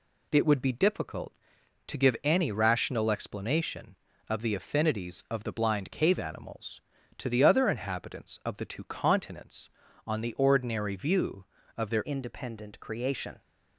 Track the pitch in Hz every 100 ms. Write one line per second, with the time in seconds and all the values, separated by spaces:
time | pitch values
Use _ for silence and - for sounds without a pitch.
0 | _ _ _ 147 151 143 131 120 202 -
1 | - 92 - _ _ _ _ _ - 131
2 | 131 120 143 175 143 104 110 117 - 120
3 | 110 104 - 101 101 156 - 90 82 95
4 | _ _ _ 110 113 98 - 147 160 107
5 | 90 - - 113 - - 113 107 95 -
6 | 160 180 82 87 85 - - - _ _
7 | _ - 127 120 147 214 240 135 95 92
8 | - 85 - - - 107 110 - - -
9 | 147 196 - 82 - - - _ _ -
10 | - 110 117 - 135 139 123 113 104 98
11 | 143 190 104 98 - _ _ - 107 113
12 | 143 139 127 - 127 110 107 - - 113
13 | 127 139 - - _ _ _